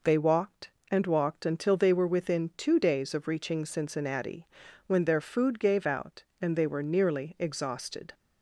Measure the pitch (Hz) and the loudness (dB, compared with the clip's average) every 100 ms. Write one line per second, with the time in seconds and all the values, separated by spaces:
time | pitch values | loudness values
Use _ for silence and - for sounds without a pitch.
0 | - 156 156 165 196 _ - _ _ 196 | 4 4 4 2 0 _ -20 _ _ 0
1 | 185 160 147 - 165 165 202 190 190 180 | 2 2 0 -2 -4 0 2 4 4 4
2 | 180 180 175 170 165 - - 330 175 139 | 2 0 0 -2 -2 -4 0 4 4 2
3 | 135 151 151 160 - 160 151 - 147 156 | -2 -4 -4 -6 -4 -4 -4 -6 -4 -4
4 | 143 135 - - - - - - - 185 | -4 -4 -6 -10 -16 -20 -20 -20 -2 0
5 | 165 156 - 240 262 233 202 196 151 135 | 2 0 0 -2 0 2 0 2 0 -4
6 | - - _ _ 175 165 156 143 147 175 | -8 -18 _ _ -2 0 0 -2 -2 2
7 | 190 143 151 - 170 - 139 123 - - | 2 0 -6 -6 -6 -4 -6 -6 -10 -12
8 | 165 - _ _ | -14 -20 _ _